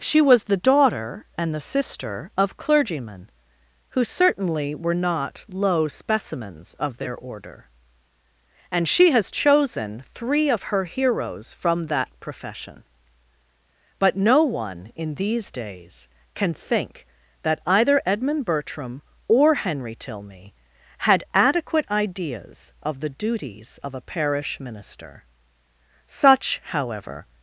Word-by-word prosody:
She 310 - +4
was 255 -7 +7
the 200 -1 +1
daughter 255 - +3
and 165 -1 -2
the 155 - -4
sister 150 - -2
of 195 +1 +1
clergymen, 140 - 0 0.6
who 255 - +1
certainly 180 - +1
were 170 +2 -2
not 175 -5 -2
low 185 -5 +1
specimens 120 - -4
of 145 -5 -3
their 125 0 -6
order: 115 -6 -14 1.0
and 170 -2 +1
she 360 -1 +7
has 235 -7 +3
chosen 260 - +2
three 285 - -1
of 225 -4 -1
her 195 -1 +1
heroes 230 - -2
from 170 -1 0
that 130 - -3
profession; - - -11 1.2
but 195 0 +3
no 235 +9 +6
one 110 - -3
in 160 -2 -5
these 210 +7 -2
days 90 - -10 0.3
can 200 -4 0
think 160 - -4 0.4
that 155 0 0
either 235 +10 +5
Edmund 265 +10 0
Bertram 145 - -4 0.2
or 290 +7 +6
Henry 140 - -4
Tilney 100 -5 -12 0.5
had - - +5
adequate 315 0 +3
ideas 180 - -4
of 150 -2 -5
the 155 - -3
duties 135 - -6
of 140 -1 -8
a 130 - -10
parish 145 -4 -2
minister. 110 - -12 0.8
Such, 270 -1 +5
however 120 - -5
170 Hz, 125 wpm, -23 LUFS, -, 1.2 s, was